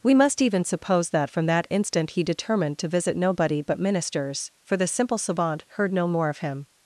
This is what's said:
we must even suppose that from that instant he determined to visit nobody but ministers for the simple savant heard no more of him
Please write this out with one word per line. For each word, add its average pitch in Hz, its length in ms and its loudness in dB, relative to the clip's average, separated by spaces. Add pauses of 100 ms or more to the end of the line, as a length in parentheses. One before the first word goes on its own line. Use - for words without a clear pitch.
we 269 120 6
must 277 260 4
even 202 220 2
suppose 175 480 0
that 147 180 0
from 165 160 -2
that 165 240 2
instant 175 420 0
he 180 120 0
determined 165 560 -2
to 175 80 -4
visit 175 280 0
nobody 175 460 0
but 147 180 -2
ministers 165 720 -2 (120)
for - 120 0
the 185 120 0
simple 247 320 0
savant 165 440 -2 (120)
heard 196 180 0
no 180 140 2
more 165 220 0
of 147 100 -6
him 143 260 -6 (200)